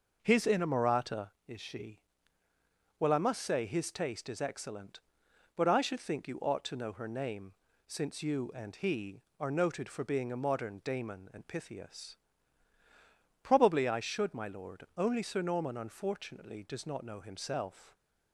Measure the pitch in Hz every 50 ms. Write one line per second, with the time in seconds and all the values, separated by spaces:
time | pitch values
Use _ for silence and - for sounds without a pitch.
0 | _ _ _ _ _ - 233 233 - - 214 185 175 160 139 123 117 120 120 123
1 | 120 - 117 107 101 98 _ _ _ - 120 101 - - - 117 117 110 107 _
2 | _ _ _ _ _ _ _ _ _ _ _ _ _ _ _ _ _ _ _ _
3 | 160 151 151 151 175 180 - - - - 170 131 117 98 127 170 160 - - -
4 | 175 139 113 - - - 117 - 143 139 - - - 123 107 101 98 101 - -
5 | _ _ _ _ _ _ _ _ _ _ _ - 170 170 180 254 277 - 254 247
6 | - - 165 131 - - 123 - - 143 139 143 - - 147 123 120 110 104 110
7 | 117 113 113 127 139 123 104 101 98 95 95 _ _ _ _ _ _ _ - -
8 | 156 143 - - 156 151 147 139 123 120 - 127 110 107 - - - 196 160 110
9 | 101 98 98 - _ _ _ _ 151 135 139 160 180 170 - - 131 - - -
10 | 131 - 143 135 127 120 123 123 135 139 135 127 127 104 101 98 _ - 131 127
11 | 120 110 101 95 95 95 - 104 - - - 165 - - 107 95 92 - - -
12 | - - - _ _ _ _ _ _ _ _ _ _ _ _ _ _ _ - -
13 | - - _ _ _ _ _ _ _ - 262 269 262 202 170 143 131 123 113 117
14 | - - - - 208 185 - 117 107 104 98 98 92 92 95 - - _ _ -
15 | 185 233 240 233 208 - - 196 175 175 175 175 165 135 120 120 113 113 - -
16 | - 190 202 - - - 135 107 92 107 110 107 98 - 135 123 - 156 147 123
17 | - 117 107 101 92 107 98 - - - 139 139 107 92 - - - - - _
18 | _ _ _ _ _ _